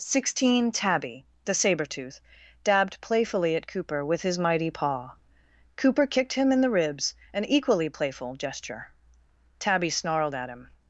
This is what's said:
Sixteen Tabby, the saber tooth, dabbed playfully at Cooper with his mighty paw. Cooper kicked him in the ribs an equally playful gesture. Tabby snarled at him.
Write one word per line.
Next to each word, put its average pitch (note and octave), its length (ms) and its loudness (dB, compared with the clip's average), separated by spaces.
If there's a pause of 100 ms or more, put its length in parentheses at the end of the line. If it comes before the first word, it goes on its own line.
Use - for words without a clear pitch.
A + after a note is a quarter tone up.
Sixteen B3 680 2
Tabby, C#3+ 560 -2 (180)
the G3 80 0
saber E3+ 320 2
tooth, C3+ 360 -10 (420)
dabbed G3 380 4
playfully G#3 540 2
at D#3+ 120 -4
Cooper D3+ 360 -4
with E3 200 -2
his F3+ 160 0
mighty E3 320 2
paw. C3 420 -4 (640)
Cooper C4+ 300 2
kicked C4 280 -2
him C4+ 180 2
in C4 100 4
the C4 80 2
ribs D#3+ 460 -2 (160)
an G#3 140 -4
equally A#3 420 2
playful C3+ 480 -6
gesture. B2+ 520 -10 (680)
Tabby F#3 300 0
snarled D#3 460 -2
at B2+ 160 -6
him. B2 180 -16 (220)